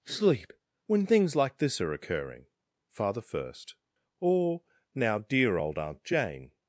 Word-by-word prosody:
"Sleep, - - +1 0.3
when 210 -2 +3
things 195 -7 +5
like 135 -3 +2
this 145 -4 0
are 75 - -1
occurring! 65 -3 -6 0.4
Father - - -3
first, 65 - -9 0.4
or 175 -1 +2 0.3
now 115 -6 +1
dear 125 +3 +3
old 75 0 -2
Aunt 75 -3 -7
Jane! 65 -2 -2
130 Hz, 135 wpm, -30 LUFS, -, 0.4 s, things